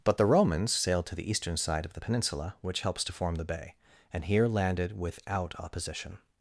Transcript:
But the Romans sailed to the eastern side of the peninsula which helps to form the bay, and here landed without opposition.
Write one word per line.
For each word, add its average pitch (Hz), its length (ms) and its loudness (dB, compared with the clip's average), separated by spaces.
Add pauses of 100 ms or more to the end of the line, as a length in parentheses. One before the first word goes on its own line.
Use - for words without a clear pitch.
But 104 140 4
the 107 80 6
Romans 110 460 6
sailed 90 360 2
to - 80 -8
the 85 140 -6
eastern 85 280 -2
side 80 280 0
of 82 80 -10
the - 80 -12
peninsula 98 640 -2
which 92 200 -4
helps 92 240 -2
to - 80 -6
form 85 220 -2
the 82 100 -4
bay, 80 300 -8 (380)
and 82 120 -4
here 104 240 4
landed 92 500 0
without 90 640 -4
opposition. - 600 -8 (220)